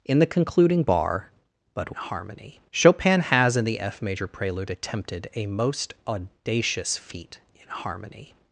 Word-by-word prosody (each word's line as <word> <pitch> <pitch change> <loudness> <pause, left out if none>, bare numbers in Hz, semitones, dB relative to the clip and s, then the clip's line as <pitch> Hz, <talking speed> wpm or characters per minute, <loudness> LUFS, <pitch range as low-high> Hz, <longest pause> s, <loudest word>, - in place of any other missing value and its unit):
In 135 +1 +3
the 165 - +8
concluding 175 0 +3
bar, - - 0 0.4
but - - -7
harmony, - - -11
Chopin 180 +2 +6
has 125 -5 +4
in 120 - +1
the 110 0 -2
F 100 0 -7
major 95 -2 -4
Prelude 95 0 -6
attempted 90 -1 -7
a 110 -3 -4
most 115 +8 -2
audacious 110 +2 -2
feat 85 -2 -15 0.2
in - - -27
harmony. - - -11
115 Hz, 140 wpm, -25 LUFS, 95-150 Hz, 0.4 s, the